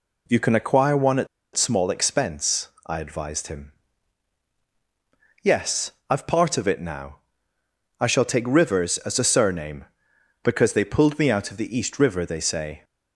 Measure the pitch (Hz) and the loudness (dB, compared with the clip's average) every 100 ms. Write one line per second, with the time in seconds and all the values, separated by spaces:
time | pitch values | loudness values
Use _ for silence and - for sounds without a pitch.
0 | _ _ _ 120 - 113 - 135 139 143 | _ _ _ 0 2 0 4 2 4 2
1 | 135 135 - _ _ - - 107 90 90 | 2 0 -4 _ _ -4 0 0 0 -2
2 | - - 113 73 - - - _ - 80 | -2 -2 -4 -4 -4 -4 -8 _ -8 -8
3 | 76 80 76 76 - 76 71 _ _ _ | -6 -8 -8 -8 -10 -12 -12 _ _ _
4 | _ _ _ _ _ _ _ _ _ _ | _ _ _ _ _ _ _ _ _ _
5 | _ _ _ _ 202 117 - - - _ | _ _ _ _ 0 0 0 -6 -6 _
6 | _ 135 - 165 170 - 98 85 85 71 | _ -4 0 2 2 0 -2 -2 -6 -10
7 | 69 - _ _ _ _ _ _ _ _ | -12 -18 _ _ _ _ _ _ _ _
8 | 123 - 120 127 120 143 170 95 87 - | 0 2 2 0 2 4 4 2 0 -4
9 | 104 - - 135 104 87 76 71 - _ | -4 0 2 4 2 0 -8 -12 -16 _
10 | _ _ _ _ - - 117 107 101 - | _ _ _ _ -2 2 2 2 0 2
11 | 151 151 147 104 - 98 101 120 104 - | 2 2 0 0 -4 -8 -6 -4 -6 0
12 | 135 92 87 80 - 82 76 78 _ _ | 0 0 -6 -4 -4 -4 -8 -10 _ _
13 | _ | _